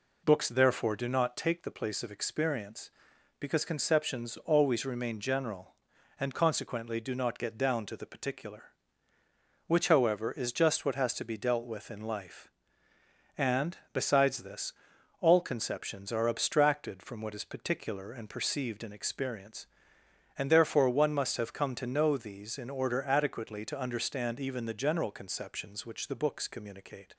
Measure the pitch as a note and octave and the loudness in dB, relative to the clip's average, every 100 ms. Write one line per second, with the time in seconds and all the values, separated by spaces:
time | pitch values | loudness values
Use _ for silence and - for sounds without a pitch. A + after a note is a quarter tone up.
0 | _ _ - D3+ - A#2+ C3 - A2+ G#2 | _ _ 4 4 4 4 4 4 -2 -2
1 | B2 C3 B2 - E3+ E3 - - A2 G#2 | -2 0 0 0 -2 -2 -6 -6 -6 -4
2 | A2 G#2 - - D#3+ C3 G2+ A2+ - _ | -8 -8 -6 -2 -2 -2 -8 -14 -18 _
3 | _ _ _ _ C#3+ D#3 - D#3 - D#3 | _ _ _ _ -2 -2 0 -4 2 2
4 | - B2 A#2 - - D3+ C#3+ A#2 C3+ B2 | 2 -6 -8 -10 2 4 6 2 -2 -4
5 | A#2+ A2 B2+ C3+ B2+ F#2+ F#2 _ _ _ | -4 -4 -2 -2 -2 -8 -12 _ _ _
6 | _ _ C#3 - E3 - B2+ A#2 A#2 A#2 | _ _ -6 4 2 2 -4 -6 -4 -4
7 | A2+ B2+ B2 - A#2+ G#2+ C3 A#2+ G#2+ G#2+ | -2 -2 -2 -2 -6 0 0 0 -4 -10
8 | G#2+ - C#3 C3+ G#2 G#2+ - _ _ _ | -10 -6 -6 -6 -12 -12 -18 _ _ _
9 | _ _ _ _ _ _ - E3+ - D3+ | _ _ _ _ _ _ 0 0 6 6
10 | A#2+ G#2+ A2+ D3 B2 - E3 - C#3+ C3 | 6 2 -4 -2 -4 4 4 4 -2 0
11 | B2+ - A#2 G#2+ B2 A#2+ A#2+ G#2+ - G#2 | -2 -2 -6 -2 0 0 -2 -8 -8 -8
12 | G#2+ G#2+ F#2 - - _ _ _ _ _ | -4 -4 -6 -18 -20 _ _ _ _ _
13 | _ _ _ - C3+ B2+ D#3+ - _ C3+ | _ _ _ -2 2 2 0 -6 _ -4
14 | - C#3 C#3 C3 G2 G#2 - - _ _ | 4 6 6 2 -10 -10 -10 -12 _ _
15 | _ _ E3 F3+ F3+ A#2+ - G2+ - G2 | _ _ 6 6 6 -4 -4 -6 -6 -10
16 | G2+ A2+ A#2 A#2 - D3+ D3 C#3+ - F#2 | -4 0 0 0 0 4 4 2 -6 -10
17 | - A2 A2 G#2 - - - E3+ - G2 | -10 -8 -6 -8 -10 -8 -4 -4 -2 -6
18 | G2 C3 A2 A#2+ - C#3+ B2+ G#2 A2 G2+ | -8 -10 -10 -6 -4 -2 -4 -4 -10 -8
19 | - - C3 G#2+ G2+ - - _ _ _ | -8 -4 -4 -4 -10 -16 -18 _ _ _
20 | _ _ _ - C#3 D#3+ D#3+ D3 C3 B2 | _ _ _ -6 6 6 8 6 4 4
21 | D3+ D3 C3 - A#2 - C#3 B2 B2 C#3 | 4 2 0 -2 -4 -2 -2 -2 -2 2
22 | D#3 C#3 A2 G2 G#2+ - A#2+ C3+ C3 B2 | 2 2 -4 -12 -10 -8 -8 -2 0 0
23 | C3+ C#3+ C#3+ - A2+ G#2 A2 C#3 B2+ A#2+ | 2 2 2 -4 -6 -6 -6 -4 -2 -2
24 | - C3+ A#2+ B2 C3+ B2+ A2+ G#2+ C#3 E3+ | -2 -2 -2 -2 -4 -4 -4 0 0 0
25 | A2+ - G2 - G2 - G#2+ G2+ A#2 A2+ | -2 -4 -10 -8 -6 -8 -8 -10 -10 -10
26 | - B2 D3+ - - - G#2 G2 - G2 | -6 -2 -2 -2 -8 -8 -10 -12 -14 -16
27 | F#2+ | -14